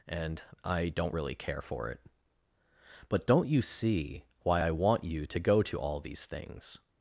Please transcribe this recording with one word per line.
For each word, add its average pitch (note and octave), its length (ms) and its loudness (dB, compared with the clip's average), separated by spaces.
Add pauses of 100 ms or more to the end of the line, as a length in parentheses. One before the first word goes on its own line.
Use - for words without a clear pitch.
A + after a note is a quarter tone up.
And E2 340 -4 (220)
I F2 260 0
don't E2 260 -2
really D2 220 -4
care - 260 -6
for A1+ 280 -6
it. - 120 -10 (1080)
But G2 180 2
don't B2+ 220 6
you D3 120 4
see G2 640 0 (160)
why F2 200 4
I E2 120 4
want F#2+ 320 2
you D#2 240 -4
to - 120 -4
go G#2 240 4
to - 160 -4
all D2 220 -4
these - 240 -10
things?" - 540 -12 (220)